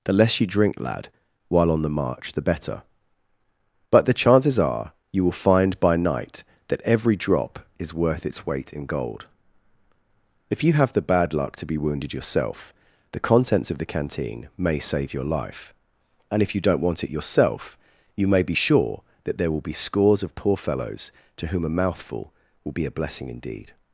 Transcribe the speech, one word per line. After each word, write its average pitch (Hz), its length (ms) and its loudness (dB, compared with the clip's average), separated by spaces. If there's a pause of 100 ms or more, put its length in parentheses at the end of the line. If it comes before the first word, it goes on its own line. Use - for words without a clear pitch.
"The 98 80 0
less 110 260 4
you 113 80 2
drink, 101 320 0
lad, 58 300 -8 (380)
while 85 220 4
on 80 140 0
the 78 60 -2
march 69 440 -6
the - 80 -4
better; 71 400 -4 (1080)
but - 160 6
the 123 100 2
chances 131 400 4
are 64 360 -2 (180)
you 95 120 0
will 90 200 0
find 95 360 4
by 85 160 4
night 82 480 -4 (260)
that - 120 -2
every 113 340 2
drop 87 440 -2 (180)
is 78 160 -10
worth 80 320 -2
its - 200 -8
weight 69 280 -6
in 73 140 -10
gold. 62 400 -6 (1200)
If - 140 -2
you 160 100 4
have 147 200 4
the 101 80 2
bad 87 320 2
luck 71 240 -4
to 78 100 -8
be 78 100 -2
wounded 73 360 -4
yourself, 64 600 -4 (380)
the - 140 -6
contents 113 460 4
of 73 60 -4
the 80 140 -8
canteen 67 560 -6 (100)
may 82 220 0
save 71 340 -4
your 67 120 -6
life; 62 480 -6 (580)
and 107 100 2
if - 140 0
you 92 60 0
don't 82 220 2
want 85 200 -2
it - 60 -6
yourself, 73 680 0 (380)
you 98 120 0
may 95 160 4
be 82 120 -2
sure 80 500 2 (200)
that - 140 -4
there 85 140 0
will 78 100 -2
be 76 240 -4
scores 101 380 4
of 87 120 -10
poor 101 220 0
fellows 64 560 -6 (240)
to 85 100 -8
whom 87 160 -2
a 80 60 -2
mouthful 85 640 -4 (320)
will 73 80 -8
be 80 120 -4
a 65 120 -8
blessing 71 320 -6
indeed." 60 420 -12 (240)